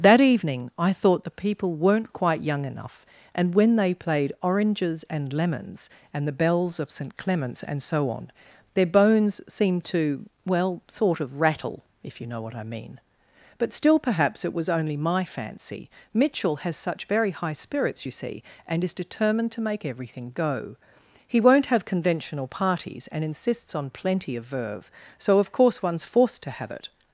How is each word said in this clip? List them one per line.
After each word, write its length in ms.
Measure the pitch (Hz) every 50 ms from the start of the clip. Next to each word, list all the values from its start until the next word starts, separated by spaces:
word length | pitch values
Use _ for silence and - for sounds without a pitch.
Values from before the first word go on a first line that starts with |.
That 180 | 175 196 226 247
evening 520 | 277 262 247 208 - 156 131 123 123 - _ -
I 140 | 170 190 190
thought 320 | - - 196 180 - _
the 60 | 175
people 440 | _ - - 208 208 - - 180 165
weren't 360 | 151 165 196 208 226 220 -
quite 300 | - - 185 170 160 160
young 240 | - 151 147 143 139
enough, 400 | 139 - 170 - - - - _ _ - - - _ _
and 180 | 175 175 180 175
when 220 | 202 208 233 233
they 180 | 220 196 185 180
played 400 | _ - 170 156 147 143 135 - _
'Oranges 640 | - 180 185 202 214 214 208 - 190 170 160 156 - -
and 200 | 160 151 143 135
Lemons, 600 | 139 151 170 175 151 - - 95 90 - - - - - _ _
and 160 | - 147 143
the 40 | 151
Bells 480 | 135 135 165 165 175 175 180 175 170 -
of 100 | 147 -
Saint 280 | - - 143 131 -
Clements,' 440 | - - 190 185 165 135 120 - -
and 220 | - - 143 139 -
so 260 | - 170 151 143 123
on 220 | 113 117 - - _ _ - - - _ _ _ _
their 140 | 190 185
bones 540 | 170 175 202 202 214 220 214 214 208 196 - -
seemed 360 | - - - 214 190 180 175 -
to 440 | - - 170 156 147 143 127 - - _ _ _
well, 380 | 185 185 175 180 190 180 - _
sort 320 | - - - 226 190 165 -
of 200 | 156 127 135 143
rattle, 460 | 160 156 156 - - 120 - - _ _ _ _
if 180 | - 147 - -
you 60 | 131
know 160 | 120 120 113
what 140 | 110 113 123
I 80 | 117 110
mean. 360 | 110 117 113 113 - 135 - _ _ _ _ _ _ _ _ _ - _ _
But 140 | 240 220 -
still 260 | - - 302 311 302
perhaps 440 | - 262 202 160 151 127 - - -
it 100 | 170 -
was 160 | 170 160 175
only 280 | 170 165 156 156 147
my 260 | 143 151 165 180 185 180
fancy. 640 | - - - 110 113 120 - - - 104 - 123 _ _ - _ _ _
Mitchell 400 | 214 269 302 - - - 175 151
has 220 | 143 - 180 156
such 280 | - - 185 160 - -
very 240 | - 208 220 226 202
high 240 | 160 - - 160 156
spirits, 540 | - - _ - 285 240 151 - - -
you 60 | 131
see, 300 | - - - 123 - 110 _ - - - _
and 200 | - 165 170 175
is 80 | 170 -
determined 580 | - 175 _ - - 220 214 214 226 233 220 -
to 80 | 233
make 220 | 220 214 214 208 -
everything 480 | 147 117 123 127 113 _ 131 120 123
go. 460 | 123 - 165 151 135 117 117 - 117 _ _ _ _ _ _ _ _ _ _
He 140 | _ - 240
won't 240 | 214 247 262 285 269
have 180 | - 254 214 -
conventional 640 | - 196 175 160 180 165 156 - - 151 143 135
parties, 600 | 123 - - 196 190 180 165 - - - - -
and 140 | - - 156
insists 540 | 156 156 151 - - 240 233 - - - -
on 140 | 156 143 131
plenty 480 | - - - 190 185 190 - - 123
of 80 | 120 113
verve; 440 | 123 139 131 117 107 104 95 - - _ - - - -
so, 220 | _ - - 196 196
of 120 | 202 -
course, 320 | - - 254 247 - - -
one's 220 | 175 170 165 -
forced 360 | - - 233 254 - - - -
to 80 | 143
have 200 | - - 110 107
it.' 160 | - - - - _ _ _ _